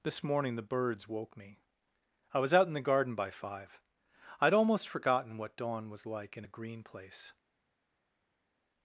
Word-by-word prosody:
This 155 - -2
morning 145 -5 0
the 115 - -6
birds 120 -2 -2
woke 110 +1 -8
me. 100 -2 -19 0.7
I 140 - +2
was 135 +6 +4
out 185 +1 +9
in 170 - -7
the 145 - -3
garden 135 -2 +2
by 100 -3 -3
five. 100 -1 -12 0.6
I'd - - +6
almost 220 -1 +4
forgotten 125 -4 0
what 110 -1 -9
dawn 115 -3 -6
was 105 +1 -12
like 105 -2 -9
in 115 - -12
a 105 - -15
green 115 +2 -12
place." 95 0 -13
115 Hz, 170 wpm, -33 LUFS, 105-135 Hz, 0.7 s, out